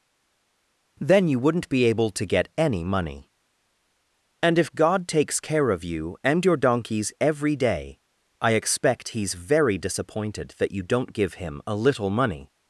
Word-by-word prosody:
Then 185 0 +5
you 135 -4 +1
wouldn't 160 +6 +1
be 130 -3 +2
able 115 -1 +2
to 105 +2 -4
get 90 0 +1
any 145 - +1
money. 80 -7 -5 1.1
And 170 0 +4
if 170 - +2
God 175 +4 +2
takes 150 -4 +1
care 150 -2 +1
of - - -2
you 85 +1 -7
and 155 +8 +3
your 180 -3 +5
donkeys 120 -6 0
every 150 0 +1
day, 70 - -2 0.4
I 115 - +3
expect 110 - +1
He's 100 -4 -3
very 95 - +2
disappointed 105 +5 -6
that - - -1
you 100 0 -5
don't 120 +7 -2
give 100 -5 -2
Him 80 -6 -11
a 105 - -4
little 110 -2 +1
money!" 100 - -2
115 Hz, 160 wpm, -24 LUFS, 95-150 Hz, 1.1 s, Then